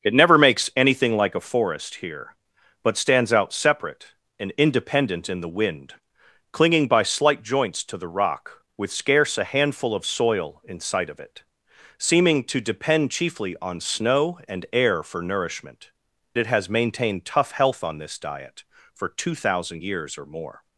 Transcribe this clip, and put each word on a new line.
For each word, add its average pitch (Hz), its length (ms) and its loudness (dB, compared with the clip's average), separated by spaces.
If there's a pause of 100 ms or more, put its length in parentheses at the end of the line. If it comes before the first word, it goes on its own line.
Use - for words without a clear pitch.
It 107 120 0
never 165 220 8
makes 143 380 4
anything 131 400 4
like 101 200 2
a - 60 -2
forest 95 540 -4
here, 76 400 -14 (480)
but 110 140 0
stands 123 340 2
out 110 220 4
separate - 540 0 (320)
and 98 180 -6
independent 131 720 0
in 92 120 -6
the 85 80 -8
wind, 85 440 -4 (580)
clinging 160 360 4
by 113 160 4
slight 143 400 0
joints 120 400 -2
to - 140 -12
the 87 100 -10
rock, 85 560 -4 (140)
with 101 140 -4
scarce - 460 2
a 107 60 -2
handful 135 500 -2
of 98 140 -6
soil 101 560 -2
in 90 160 -14
sight 87 320 -4
of 73 80 -18
it, - 240 -20 (560)
seeming 165 460 4
to - 140 -4
depend 131 520 0
chiefly 107 500 -4
on 90 180 -8
snow 139 680 -2
and 95 260 -8
air 110 300 2
for - 180 -8
nourishment, 87 680 -8 (460)
it 113 80 0
has 104 240 0
maintained 113 540 -2
tough - 260 0
health 135 320 0
on 80 160 -6
this 76 220 -12
diet 71 420 -12 (320)
for 92 140 -8
two - 260 -6
thousand 90 480 -4
years 85 380 -8
or 71 80 -14
more. 78 380 -14 (140)